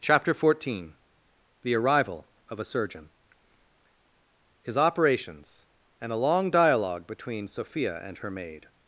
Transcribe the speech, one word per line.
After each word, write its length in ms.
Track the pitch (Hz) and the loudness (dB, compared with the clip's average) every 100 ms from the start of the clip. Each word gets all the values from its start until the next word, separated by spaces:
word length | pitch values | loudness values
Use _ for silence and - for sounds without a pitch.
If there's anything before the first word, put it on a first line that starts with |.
Chapter 300 | - 151 170 | 4 2 4
fourteen. 600 | 156 156 151 139 104 82 - _ _ _ _ _ _ | 2 2 2 -2 -8 -10 -20 _ _ _ _ _ _
The 140 | 123 | -2
arrival 500 | 117 123 147 117 82 - _ _ | 0 4 2 2 -6 -14 _ _
of 100 | 107 | -10
a 60 | |
surgeon. 460 | 104 127 104 82 78 _ _ _ _ _ _ _ _ _ _ _ _ _ _ _ | -6 -4 -4 -8 -18 _ _ _ _ _ _ _ _ _ _ _ _ _ _ _
His 140 | - 113 | -6 2
operations, 920 | 160 170 156 123 - 76 73 - _ _ _ _ | 2 4 2 2 -4 -16 -20 -20 _ _ _ _
and 120 | 117 | -6
a 80 | 113 | -2
long 300 | 135 180 190 | 2 2 2
dialogue 540 | 170 165 123 95 87 | 4 6 4 0 -6
between 440 | 87 110 - 110 101 | -10 -12 -8 -8 -8
Sophia 500 | - 110 160 113 85 | -10 -8 -4 -4 -4
and 160 | 95 87 | -12 -12
her 120 | 107 | -10
maid. 380 | 95 85 78 - _ | -10 -12 -14 -20 _